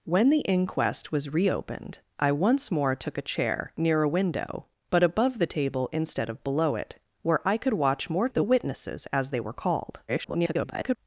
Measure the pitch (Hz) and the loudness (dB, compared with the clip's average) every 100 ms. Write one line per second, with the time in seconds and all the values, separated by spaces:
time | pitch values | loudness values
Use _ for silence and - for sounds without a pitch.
0 | - 180 254 302 - 185 185 - 113 - | 2 4 6 4 2 2 2 0 0 -2
1 | - 147 143 156 190 95 - - - - | -4 -4 0 0 2 0 -4 -10 -10 -14
2 | _ - 143 143 196 277 - 156 139 131 | _ -2 0 2 2 2 0 0 0 0
3 | - - - - 120 - - - 165 156 | -4 -6 -6 -2 -2 -2 -6 -2 2 2
4 | 151 170 190 - - - - _ _ 175 | 2 2 0 -2 -4 -8 -10 _ _ 4
5 | 170 214 262 240 175 160 139 135 127 160 | 4 4 0 2 -2 0 -2 -2 -2 -2
6 | 160 - 113 110 139 139 160 113 - - | -2 -2 -4 -4 -2 0 0 -2 -6 -14
7 | _ _ 165 165 190 220 269 202 139 139 | _ _ 0 0 0 0 0 2 2 0
8 | - 160 254 - 202 254 - - - - | -2 0 0 0 2 2 2 -6 -8 -10
9 | - 139 135 131 110 - 190 160 - - | -4 -2 -2 -4 -4 -4 -2 -2 -4 -16
10 | - - - 170 170 156 - - - 254 | -6 -6 -2 -2 0 0 -4 -6 -4 -4